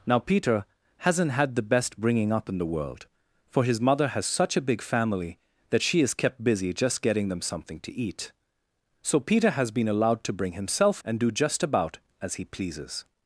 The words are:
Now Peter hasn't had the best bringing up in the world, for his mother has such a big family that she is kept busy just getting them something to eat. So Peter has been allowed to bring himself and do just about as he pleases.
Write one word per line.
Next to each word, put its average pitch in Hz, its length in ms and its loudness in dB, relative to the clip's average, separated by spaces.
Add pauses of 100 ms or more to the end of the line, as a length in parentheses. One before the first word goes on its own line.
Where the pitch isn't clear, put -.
Now 120 140 4
Peter 120 460 2 (320)
hasn't 175 340 2
had 131 240 0
the 123 60 2
best 123 380 0
bringing 110 320 2
up 110 180 -2
in 95 80 -4
the 87 80 0
world, 76 420 -6 (420)
for 135 140 2
his 117 180 0
mother 139 280 4
has 107 160 -4
such - 320 0
a 170 40 2
big 127 200 -2
family 101 580 -2 (300)
that 113 120 2
she 170 200 2
is 123 120 2
kept - 300 -2
busy 95 300 0
just 127 280 -2
getting 104 280 0
them 90 120 -4
something 80 400 -8
to - 120 -12
eat. - 380 -6 (680)
So - 180 2
Peter 214 320 2
has 127 200 0
been 113 160 0
allowed 110 380 2
to 120 80 -4
bring 92 200 -4
himself 101 500 0
and 113 160 -4
do 120 120 2
just 143 320 0
about 110 360 -2 (220)
as 92 140 -8
he 92 100 -8
pleases. 78 600 -8 (200)